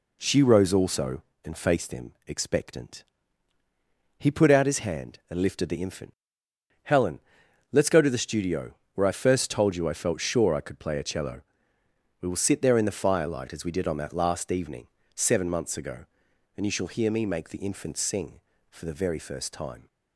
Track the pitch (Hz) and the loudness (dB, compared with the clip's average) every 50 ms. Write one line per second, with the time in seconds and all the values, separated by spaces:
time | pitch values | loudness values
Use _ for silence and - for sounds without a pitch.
0 | _ _ _ _ - - - 139 143 123 113 104 98 87 98 95 92 90 - - | _ _ _ _ -4 2 4 4 8 8 8 8 8 6 4 2 2 2 -2 -4
1 | 71 65 65 - _ _ _ _ _ 76 98 - - 92 87 85 - - - 62 | -4 -4 -6 -10 _ _ _ _ _ -12 -12 -2 2 2 2 2 0 -8 -10 -12
2 | 62 57 _ _ _ - 73 - - - - 82 - - - 62 58 - - - | -12 -14 _ _ _ -12 -8 -8 -4 -2 -2 -4 -4 -6 -14 -14 -14 -14 -18 -20
3 | _ _ _ _ _ _ _ _ _ _ _ _ _ _ _ _ _ _ _ _ | _ _ _ _ _ _ _ _ _ _ _ _ _ _ _ _ _ _ _ _
4 | _ _ _ _ - 147 143 - 160 147 143 135 139 139 139 - - 104 82 71 | _ _ _ _ -2 0 4 4 6 6 8 6 6 2 0 -2 -4 -6 -6 -6
5 | 64 60 - - _ _ 82 87 92 95 - - 90 73 85 76 90 95 - - | -8 -12 -16 -20 _ _ -2 0 0 0 0 -2 -4 -4 -4 -6 -6 -8 -8 -12
6 | - - _ _ _ _ _ _ _ _ _ _ _ _ _ _ _ - 151 139 | -18 -18 _ _ _ _ _ _ _ _ _ _ _ _ _ _ _ 0 2 2
7 | 120 87 69 65 _ _ _ _ _ _ _ _ _ _ - 139 151 - - 165 | 2 0 -4 -8 _ _ _ _ _ _ _ _ _ _ 2 2 4 6 6 6
8 | 147 143 120 113 - - - 110 95 92 82 69 64 58 - _ _ _ _ - | 6 4 0 -2 -4 -2 -2 -2 0 0 -2 -4 -4 -10 -16 _ _ _ _ 0
9 | 98 95 92 - - 131 131 123 - - - - 107 101 90 87 82 78 76 - | 0 0 0 2 4 4 4 4 2 -4 0 2 2 2 2 0 -2 -2 -2 -2
10 | - 87 80 - - - - 127 110 92 76 73 - - 71 _ - 82 76 69 | -2 -2 -2 -2 -4 0 2 4 4 4 2 0 -4 -8 -16 _ -6 -4 -4 -4
11 | 71 - - 82 73 65 62 - _ _ _ _ _ _ _ _ _ _ _ _ | -4 -4 -6 -6 -6 -6 -8 -12 _ _ _ _ _ _ _ _ _ _ _ _
12 | _ _ _ _ - 90 90 - - - 147 - - 131 123 117 107 107 - - | _ _ _ _ -6 -6 -4 -2 2 0 2 4 4 4 4 4 2 0 -2 0
13 | - 98 95 87 78 82 82 65 65 - - 78 - 87 78 92 87 87 78 73 | 0 2 2 2 0 -4 -6 -8 -10 -12 -12 -8 -8 -4 -4 -2 -2 -2 -2 -4
14 | 73 73 - 87 85 87 87 85 - - 90 92 85 76 69 60 58 _ _ _ | -6 -6 -2 0 0 0 0 -2 -4 -4 -4 -4 -4 -6 -10 -12 -14 _ _ _
15 | _ _ _ - - - 123 101 92 87 87 85 76 - - 85 69 69 62 62 | _ _ _ -4 0 2 2 2 2 -2 -2 -4 -4 -6 -10 -8 -8 -10 -12 -12
16 | - _ _ _ _ _ _ _ _ _ _ - 98 104 - - 95 85 - 117 | -16 _ _ _ _ _ _ _ _ _ _ -6 -4 -4 -2 -4 -6 -6 -2 -2
17 | 113 107 107 113 113 101 87 82 80 - - 82 92 101 98 - - 82 71 - | -2 0 0 0 -2 -2 -4 -6 -6 -10 -12 -8 -8 -8 -8 -8 -10 -10 -6 -6
18 | - - - 101 80 62 - - _ _ _ _ _ _ _ - - 82 78 73 | -6 -4 -4 -4 -6 -8 -14 -20 _ _ _ _ _ _ _ -10 -10 -10 -6 -4
19 | 95 90 80 76 - - 69 67 - - - - 80 67 60 57 - _ _ _ | -4 -4 -4 -6 -8 -10 -10 -10 -10 -12 -10 -10 -10 -10 -10 -14 -20 _ _ _
20 | _ _ _ | _ _ _